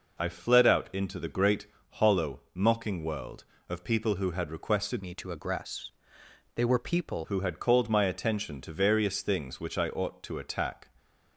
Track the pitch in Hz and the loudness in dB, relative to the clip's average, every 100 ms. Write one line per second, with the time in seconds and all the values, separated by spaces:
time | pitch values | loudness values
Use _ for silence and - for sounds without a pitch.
0 | _ - 85 - - 123 120 85 - 98 | _ -4 -4 -4 4 6 8 4 0 -4
1 | 95 95 80 92 101 104 - _ _ - | -4 -4 -4 2 2 2 -4 _ _ 2
2 | 110 95 76 67 _ 90 107 113 110 92 | 4 4 0 -6 _ 0 2 2 -2 -4
3 | 78 73 58 55 _ _ - 90 - 113 | -4 -6 -8 -12 _ _ -8 -8 -2 0
4 | 113 95 92 85 80 80 - 104 - 110 | 0 0 -2 -2 -4 -6 -2 -2 0 -6
5 | 90 92 92 82 92 90 - - - _ | -6 -10 -10 -8 -4 -6 -6 -12 -14 _
6 | _ - - - _ - 120 123 - 175 | _ -20 -20 -20 _ -4 0 0 2 -2
7 | - 90 80 98 95 82 - 123 110 107 | -2 -6 -2 0 0 -2 4 4 4 2
8 | 98 87 113 107 - 69 82 80 98 110 | 2 0 -2 -2 -6 -10 -10 0 2 4
9 | 101 - - 92 65 - 82 - 85 - | 0 -2 -2 -2 -2 -8 -6 -2 -2 -2
10 | 92 - - 76 69 - 71 - - _ | -4 -6 -8 -8 -6 -4 -4 -6 -20 _
11 | _ _ _ | _ _ _